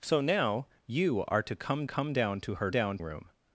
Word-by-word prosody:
So 160 - +4
now 140 - +2 0.2
you 165 +10 +2
are 105 +1 +3
to - - -5
come 145 +1 -2
come 140 +2 -2
down 105 -7 +1
to 105 -1 -5
her 95 +1 -1
down 100 -4 +1
room.' 75 -2 -9
115 Hz, 205 wpm, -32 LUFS, 100-145 Hz, 0.2 s, So